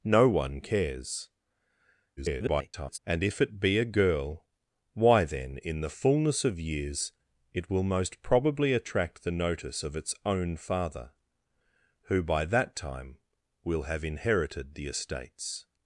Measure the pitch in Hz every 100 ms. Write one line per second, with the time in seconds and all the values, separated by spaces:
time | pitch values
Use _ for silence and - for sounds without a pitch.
0 | 110 107 127 87 67 69 - 104 80 64
1 | 62 - - _ _ _ _ _ _ _
2 | _ - 69 65 78 73 69 - 69 -
3 | - 85 98 - 139 104 98 101 117 104
4 | 95 76 69 78 _ _ _ _ _ 104
5 | 117 113 82 69 65 67 78 78 78 -
6 | 131 147 156 139 131 87 80 76 71 73
7 | - _ _ _ _ 90 - 95 95 92
8 | 92 - - 123 147 143 143 123 - 101
9 | 85 - - 85 85 82 65 - 78 76
10 | - - 104 95 87 82 - 92 85 -
11 | 60 _ _ _ _ _ _ _ _ _
12 | - 95 82 78 80 117 - - 76 65
13 | 65 67 _ _ _ _ 85 80 69 80
14 | 78 76 117 104 73 - 69 73 71 -
15 | - 69 62 - - - _ _